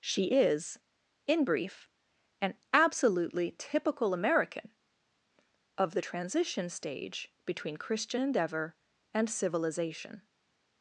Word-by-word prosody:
She 195 - +1
is, 180 - +3 0.5
in 300 +1 +4
brief, - - -2 0.5
an 195 -1 0 0.2
absolutely 225 - +4
typical 290 -8 0
American 250 - +1 1.1
of 190 -3 +1
the - - +1
transition 180 - -2
stage - - -7
between 160 -3 -5
Christian 225 +2 -2
Endeavor 160 - 0 0.4
and 220 0 +2
civilization. 170 +2 -3
195 Hz, 95 wpm, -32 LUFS, 170-265 Hz, 1.1 s, in